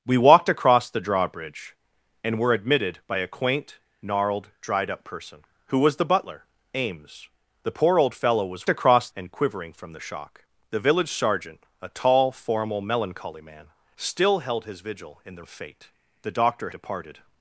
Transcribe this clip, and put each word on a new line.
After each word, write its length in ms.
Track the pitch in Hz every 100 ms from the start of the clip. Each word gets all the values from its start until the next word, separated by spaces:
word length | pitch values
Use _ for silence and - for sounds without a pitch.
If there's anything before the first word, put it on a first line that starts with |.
We 140 | - 127
walked 320 | 131 170 180
across 400 | - 135 123 -
the 120 | 117
drawbridge, 720 | 92 98 90 87 80 - - _ _ _ _ _
and 160 | 113 110
were 140 | 120
admitted 460 | 113 107 143 95 85 _
by 120 | 95
a 80 | 92
quaint, 500 | - 127 143 - - _ _
gnarled, 480 | 101 101 101 104 101 _
dried 300 | - 98 98
up 140 | 92
person, 380 | - 87 - 78 _ _ _
who 100 | 135
was 200 | 151 143
the 100 | 160
butler, 380 | 185 - 76 _ _ _
Ames. 540 | 131 120 82 76 - - _ _ _
The 100 | 113
poor 280 | - 160 180
old 160 | 131
fellow 280 | - 123 113
was 240 | 95 90 -
across 400 | - 135 123 -
and 160 | - 90
quivering 440 | - 139 104 82
from 180 | - 85
the 80 | 78
shock. 440 | - 76 76 - _ _ _
The 100 | 110
village 320 | 120 170 165
sergeant, 540 | - 117 98 85 80 _ _
a 80 | 92
tall, 420 | - 131 131 131
formal, 480 | - - 110 110 104
melancholy 600 | 101 117 98 87 92 78
man, 240 | 78 78 78 _ _
still 440 | - - - 190 196
held 260 | 127 117
his 160 | 110 92
vigil 400 | 104 98 82 73 101
in 80 |
the 100 | 87
of 80 | 80
Fate. 420 | - 76 _ - _ _ _
The 80 | 110
doctor 380 | 98 117 117 95
departed. 500 | 82 - 95 78 73 _ _